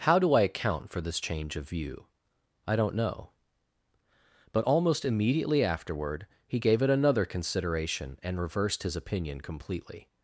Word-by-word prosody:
How 165 +3 +7
do 180 -5 +4
I - - +8
account 95 -2 0
for - - -5
this 85 0 -2
change 75 -2 -4
of 70 - -8
view? 80 -6 -7 0.6
I 110 +1 +1
don't 105 -2 +1
know." 115 0 -3 1.2
But 110 0 +3
almost 160 +2 +3
immediately 135 +5 +2
afterward 80 0 -3 0.2
he 125 - -1
gave 115 0 +4
it 135 - +4
another 135 -7 +5
consideration 85 -5 -3
and 90 0 -4
reversed 100 +5 -1
his 90 -2 -3
opinion 80 -5 -5
completely. 80 -1 -9
95 Hz, 150 wpm, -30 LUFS, 80-120 Hz, 1.2 s, I